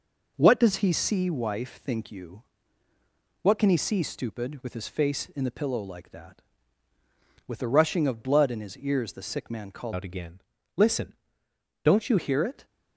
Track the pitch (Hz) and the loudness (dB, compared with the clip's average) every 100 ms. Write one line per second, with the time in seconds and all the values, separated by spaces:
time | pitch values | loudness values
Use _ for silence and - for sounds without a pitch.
0 | _ _ _ - 160 240 226 - 190 - | _ _ _ 4 6 6 4 4 0 0
1 | - 196 180 143 113 104 127 - - 113 | -2 -2 -2 -2 -2 -4 -8 -10 -6 -6
2 | - 98 85 104 _ _ _ _ _ _ | -6 -12 -12 -16 _ _ _ _ _ _
3 | _ _ _ _ 185 208 202 180 - 202 | _ _ _ _ 2 4 4 4 2 -2
4 | 151 - 117 120 123 143 123 120 - - | -2 -4 -6 -4 -8 -6 -10 -10 -8 -2
5 | 143 143 - - 131 - 143 123 98 90 | 0 -2 -8 -4 -4 -2 -4 -4 -6 -12
6 | - 90 82 - _ _ _ _ _ _ | -14 -18 -18 -20 _ _ _ _ _ _
7 | _ _ _ _ - 113 117 139 160 180 | _ _ _ _ -12 -6 2 4 4 2
8 | 147 113 127 143 139 113 104 - 139 139 | 0 0 2 4 4 0 -8 -8 -2 -2
9 | 113 - - 147 - 113 101 - 120 92 | -2 -10 -8 -8 -6 -10 -10 -10 -8 -6
10 | 92 92 85 90 _ _ _ - 220 - | -6 -10 -10 -16 _ _ _ 0 2 2
11 | 98 _ _ _ _ _ _ _ 147 208 | -8 _ _ _ _ _ _ _ 2 2
12 | - 214 - 135 202 - _ _ _ | 2 0 2 -2 -2 -6 _ _ _